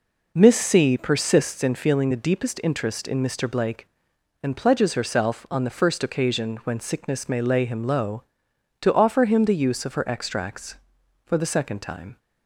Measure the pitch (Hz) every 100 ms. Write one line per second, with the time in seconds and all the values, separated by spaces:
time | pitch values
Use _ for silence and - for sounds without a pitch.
0 | _ _ _ 160 220 233 - 196 143 127
1 | - 147 - 170 - - 135 120 151 139
2 | 135 127 156 190 254 - 165 143 113 -
3 | - 135 131 - 127 123 113 117 _ _
4 | _ _ _ _ 139 127 233 262 190 -
5 | 117 123 110 117 - 135 123 - 175 -
6 | 131 - 127 120 113 113 - 117 - 156
7 | - 135 - 123 120 127 120 113 117 143
8 | 104 110 _ _ _ _ _ _ 190 -
9 | 220 - 233 220 214 180 131 123 135 147
10 | - 117 - 107 95 - - - _ _
11 | _ _ _ 165 160 165 135 101 - 78
12 | 92 123 _ _